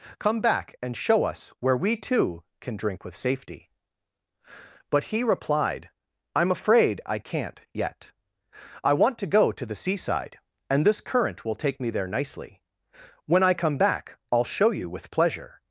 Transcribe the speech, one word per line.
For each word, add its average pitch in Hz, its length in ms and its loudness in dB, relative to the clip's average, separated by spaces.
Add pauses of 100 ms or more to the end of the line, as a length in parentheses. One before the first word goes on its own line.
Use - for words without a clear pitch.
(180)
Come 220 240 0
back 170 400 0
and 123 160 -6
show 214 260 4
us - 360 -6
where 127 180 2
we 202 180 0
too 151 480 -2 (160)
can 117 160 -8
drink 101 280 -4
with 92 120 -10
safety." 127 540 -6 (1200)
But 143 140 2
he 226 200 -4
replied, 147 680 -2 (440)
"I'm 170 140 2
afraid 180 560 4
I 107 140 -4
can't 123 420 -6 (100)
yet: - 400 -6 (720)
I 139 100 2
want 214 260 2
to 180 180 0
go 165 140 6
to - 140 -6
the 107 120 -6
seaside, 110 640 -4 (320)
and 147 160 4
this 208 140 2
current 160 440 -2
will 110 160 -2
take 139 180 -2
me 117 120 -2
there 98 160 -2
nicely. 95 560 -6 (640)
When 180 160 4
I 185 100 4
come 156 240 0
back 131 400 0 (140)
I'll 120 180 2
show 226 220 2
you 101 180 -4
with 90 220 -10
pleasure." 151 480 -2 (100)